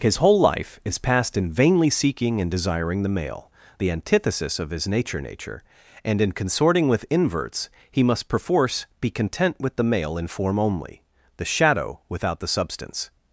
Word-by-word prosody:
His 110 -5 +4
whole 195 +5 +6
life - - +1
is - - -2
passed 125 -3 +1
in 90 -4 -1
vainly 155 - +5
seeking 120 -7 +1
and 90 - -2
desiring 90 +1 -2
the 100 0 -1
male, 80 -6 -7 0.3
the 95 -2 0
antithesis 90 - 0
of 85 - -6
his 85 +2 -3
nature 110 - -2
nature, 70 - -12 0.4
and 110 -1 0
in 105 -3 +3
consorting 150 - +3
with 115 -5 +1
inverts 165 -2 0 0.2
he 130 - +3
must 120 -4 +1
perforce - - +1
be - - -1
content 170 - -1
with 135 -1 -4
the 120 - 0
male 95 -9 0
in 85 0 -5
form 95 0 -2
only, 100 -9 -2 0.3
the - - -6
shadow - - +2
without - - -4
the - - -8
substance. - - -3
105 Hz, 175 wpm, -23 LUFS, 90-135 Hz, 0.4 s, whole